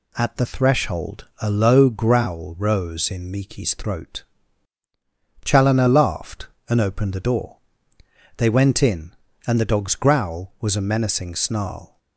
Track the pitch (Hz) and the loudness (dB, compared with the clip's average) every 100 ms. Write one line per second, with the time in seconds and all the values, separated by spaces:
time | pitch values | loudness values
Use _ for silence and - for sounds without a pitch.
0 | _ - 120 - 127 - 131 135 - 87 | _ -4 -4 -2 -4 2 2 2 -2 -4
1 | 85 - - _ 107 104 113 131 135 107 | -6 -10 -18 _ -2 2 6 8 6 4
2 | 110 120 104 82 85 85 104 104 85 82 | 2 2 0 -6 -10 -4 0 0 -2 -6
3 | - 92 90 98 98 - 95 - 110 87 | -6 -6 -8 -8 -10 -8 -8 -6 -6 -6
4 | 85 - _ _ _ _ _ _ _ _ | -8 -14 _ _ _ _ _ _ _ _
5 | _ _ _ - - 139 135 131 127 135 | _ _ _ -12 2 4 4 4 4 4
6 | 123 78 - - - _ - 117 101 - | 2 -2 -14 -18 -20 _ -2 0 0 -2
7 | 104 95 123 120 - - _ _ _ _ | -4 -2 -2 -4 -6 -18 _ _ _ _
8 | _ _ _ - 117 117 135 - 131 87 | _ _ _ -2 2 4 4 4 0 0
9 | 78 _ _ _ - 117 107 107 98 - | -10 _ _ _ -2 0 2 0 -2 0
10 | 135 147 92 82 95 _ 110 101 98 110 | 2 2 -2 -8 -12 _ -4 -4 -2 -2
11 | 110 - 90 85 - 110 95 80 85 _ | -2 -6 -8 -8 -4 -4 -6 -10 -18 _
12 | _ | _